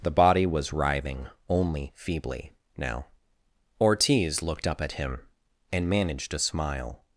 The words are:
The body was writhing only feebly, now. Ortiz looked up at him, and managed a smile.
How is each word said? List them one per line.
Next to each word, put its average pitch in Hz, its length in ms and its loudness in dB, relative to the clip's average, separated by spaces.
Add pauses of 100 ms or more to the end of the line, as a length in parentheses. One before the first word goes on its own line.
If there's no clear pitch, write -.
The 82 80 0
body 90 360 6
was 78 260 -2
writhing 71 540 -2 (200)
only 82 480 0
feebly, 73 580 -6 (240)
now. 60 300 -6 (720)
Ortiz 107 640 4
looked 80 240 -2
up 78 120 -2
at 76 120 -4
him, 65 300 -6 (500)
and 87 180 0
managed 90 440 0
a 78 40 -4
smile. 71 680 -4 (120)